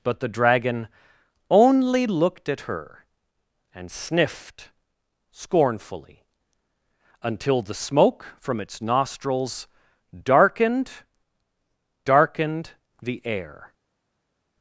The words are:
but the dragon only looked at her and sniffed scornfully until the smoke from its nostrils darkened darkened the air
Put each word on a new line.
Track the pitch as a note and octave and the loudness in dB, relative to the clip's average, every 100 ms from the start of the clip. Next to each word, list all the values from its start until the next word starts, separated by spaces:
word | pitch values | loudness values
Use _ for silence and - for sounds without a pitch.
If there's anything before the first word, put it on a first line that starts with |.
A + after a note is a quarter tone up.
but | B2 A#2 | -4 -4
the | A#2+ | -6
dragon | G#2 A#2+ B2+ B2 A#2+ A2 _ _ _ _ _ _ | 2 4 4 0 -4 -8 _ _ _ _ _ _
only | F#3+ B3+ C4+ B3+ B3+ B3 | 6 6 4 2 0 0
looked | E3+ F3 - - | 0 0 -2 -8
at | C3+ | -8
her | - F2 D2 - _ _ _ _ _ _ _ | -6 -8 -10 -20 _ _ _ _ _ _ _
and | F#2 F2+ | -18 -14
sniffed | - - E3+ D3+ - - - - _ _ _ _ _ _ | -14 -2 0 0 -2 -20 -20 -20 _ _ _ _ _ _
scornfully | - - F3+ C3+ A2 - F2+ C#2 - _ _ _ _ _ _ _ _ _ _ | -20 0 2 2 0 -10 -14 -14 -20 _ _ _ _ _ _ _ _ _ _
until | A#2 G#2+ C#3 C3 | -8 -4 -2 -2
the | G2+ | -2
smoke | - - C#3 G#3 - - - | -10 -2 4 4 2 -20 -12
from | - A#2 | -6 -6
its | G2 - | -8 -8
nostrils | A2 B2+ C3+ - C#3 C3 B2+ - - _ _ _ _ F#2 | -2 -2 -2 -6 -6 -4 -6 -10 -16 _ _ _ _ -10
darkened | - C3+ F#3+ - A3+ B3 B3+ - _ _ _ _ _ _ _ _ _ _ - | 4 6 6 2 -2 0 -6 -10 _ _ _ _ _ _ _ _ _ _ 2
darkened | C3+ D#3 - D#3 D#3 E3 _ _ _ | 4 4 -2 -6 -6 -10 _ _ _
the | A#2 B2+ A#2 | -10 -8 -6
air | G#2 D#2+ - - _ _ _ _ _ _ _ _ _ | -8 -8 -16 -20 _ _ _ _ _ _ _ _ _